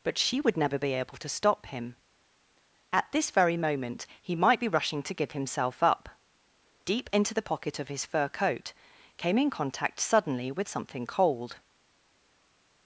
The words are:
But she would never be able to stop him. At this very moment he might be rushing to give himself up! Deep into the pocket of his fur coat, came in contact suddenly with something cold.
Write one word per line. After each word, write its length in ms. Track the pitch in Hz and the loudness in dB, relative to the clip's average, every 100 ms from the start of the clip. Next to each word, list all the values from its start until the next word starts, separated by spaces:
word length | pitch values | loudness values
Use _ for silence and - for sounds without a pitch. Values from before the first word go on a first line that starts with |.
But 140 | - 160 | -2 -2
she 240 | - 254 | 0 2
would 160 | 285 160 | 2 2
never 220 | 143 139 | 0 0
be 140 | 143 | 0
able 240 | 131 127 - | -2 -4 -8
to 120 | 147 | -10
stop 380 | - 208 - - | 0 2 0 -6
him. 300 | 127 117 120 _ _ _ _ _ _ _ _ _ | -10 -10 -12 _ _ _ _ _ _ _ _ _
At 180 | 185 - | -2 0
this 200 | 302 302 | -2 2
very 260 | 202 175 170 | 4 4 2
moment 480 | 156 143 123 120 - - | 0 0 -4 -8 -12 -12
he 140 | - | -6
might 240 | 165 190 254 | 2 4 4
be 80 | 233 | 2
rushing 340 | 160 - 151 | 0 0 -4
to 100 | - | -6
give 180 | 190 147 | -4 -4
himself 520 | 147 135 - 127 - | -2 -4 -2 -2 4
up! 260 | 165 - - - _ _ _ _ _ _ | 4 4 -4 -20 _ _ _ _ _ _
Deep 240 | - 208 - | -2 -2 0
into 220 | 208 208 | 0 2
the 140 | 214 - | -2 -4
pocket 300 | 147 - - | -4 -4 -6
of 100 | 139 | -8
his 160 | 139 | -8
fur 240 | - 160 143 | -2 -2 -2
coat, 440 | - 190 120 - - - - - - | 0 0 0 -8 -18 -20 -20 -20 -4
came 220 | 170 214 | 0 2
in 120 | 285 | 2
contact 500 | - 135 - 151 - | 0 -4 -2 -4 -4
suddenly 500 | - 220 - 127 127 | 2 2 2 -2 -2
with 160 | 143 202 | -4 -4
something 400 | 131 - 131 120 | -6 -6 -8 -6
cold. 540 | - 180 123 120 - _ _ _ _ _ _ _ _ _ _ _ _ | 2 2 2 -6 -12 _ _ _ _ _ _ _ _ _ _ _ _